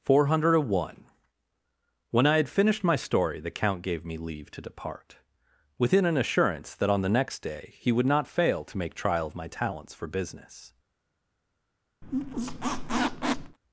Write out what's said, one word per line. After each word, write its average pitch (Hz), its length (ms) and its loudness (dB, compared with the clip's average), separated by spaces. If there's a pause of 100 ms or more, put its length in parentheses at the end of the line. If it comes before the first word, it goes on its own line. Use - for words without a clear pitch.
Four 139 240 6
hundred 160 360 4
one 98 420 -2 (1040)
When 120 160 4
I 151 120 4
had 156 120 2
finished 202 340 2
my 170 120 4
story, 87 440 0
the 80 120 -6
count 98 320 0
gave 87 200 -2
me 82 140 -6
leave 80 340 -8
to - 100 -14
depart, - 560 -12 (600)
within 185 280 4
an 165 120 2
assurance 113 560 0
that 101 160 0
on 98 140 2
the 92 60 0
next 120 340 0
day 76 340 -8
he 123 140 0
would 120 140 2
not 143 200 2
fail 127 420 0
to - 120 -10
make 87 160 -4
trial 85 320 0
of 80 100 -8
my 85 120 -8
talents 98 480 -6
for 82 160 -8
business. - 640 -8 (3000)